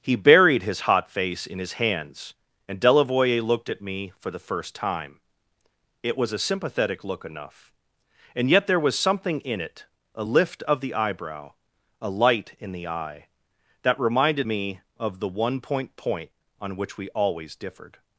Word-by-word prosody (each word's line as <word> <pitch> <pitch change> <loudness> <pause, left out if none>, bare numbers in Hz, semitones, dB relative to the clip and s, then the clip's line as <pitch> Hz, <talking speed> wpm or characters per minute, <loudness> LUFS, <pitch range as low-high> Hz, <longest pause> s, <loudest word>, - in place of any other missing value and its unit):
He 130 - +1
buried 145 0 +9
his - - -4
hot - - +2
face 90 -1 -3
in 95 - -10
his 90 -1 -6
hands, 85 -12 -3 0.3
and 100 -1 -9
Delavoye 130 -2 +5
looked 115 +1 -1
at - - -6
me 95 -1 -7
for - - -7
the - - -10
first - - -7
time. - - -6 0.8
It 120 - -3
was 120 -4 -1
a 105 - -3
sympathetic 195 -4 -2
look - - -7
enough; 75 -2 -14 0.6
and 125 +1 0
yet 195 +5 +7
there 185 -2 +3
was 150 - +1
something 190 -6 0
in 115 -8 -5
it, - - -11 0.3
a 110 - -6
lift 165 +11 +1
of 150 -3 +1
the 135 - -6
eyebrow, 80 -9 -4 0.5
a - - -6
light 110 +2 +2
in 100 -3 -10
the 85 -1 -9
eye, 75 -3 -8 0.5
that 125 -1 +2
reminded 135 +3 +2
me 100 -5 -4 0.2
of 105 -5 -6
the - - -3
one 115 +7 -2
point 135 -1 -5
point - - -6 0.3
on 100 -1 -8
which 100 +1 -7
we 100 -1 -9
always 80 -7 -3
differed. - - -14
110 Hz, 175 wpm, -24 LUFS, 95-130 Hz, 0.8 s, buried